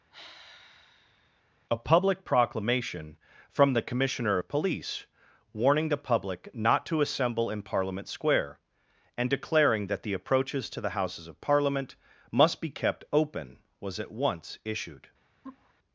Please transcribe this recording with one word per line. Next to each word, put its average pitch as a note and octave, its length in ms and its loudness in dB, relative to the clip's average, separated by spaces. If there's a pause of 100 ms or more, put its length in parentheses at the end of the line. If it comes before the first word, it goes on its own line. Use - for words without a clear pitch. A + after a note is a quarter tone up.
(1700)
A A2+ 60 2
public F3 480 2
proclamation A2+ 920 0 (320)
from C#3 240 4
the A#2 80 2
Commissioner B2 560 0
of F2+ 120 -2
Police, D3+ 580 -4 (460)
warning C#3+ 360 2
the D3 100 0
public F#2+ 560 -2
not A#2 320 2
to D#3 160 0
assemble A#2 480 0
in G#2+ 140 -4
Parliament F#2+ 440 -2
Square A2+ 520 -2 (580)
and B2 100 0
declaring C3+ 600 2
that G2+ 160 -2
the G2+ 100 -2
approaches C3+ 560 -2
to - 100 -8
the G#2 100 -2
Houses F2+ 360 -4
of E2 140 -16
Parliament C#3+ 560 0 (340)
must C#3 300 4
be C#3+ 100 -4
kept - 420 -2
open, C#3+ 440 -2 (240)
was G2 180 -6
at G2+ 140 -8
once G#2+ 520 -4
issued. F#2 440 -8 (880)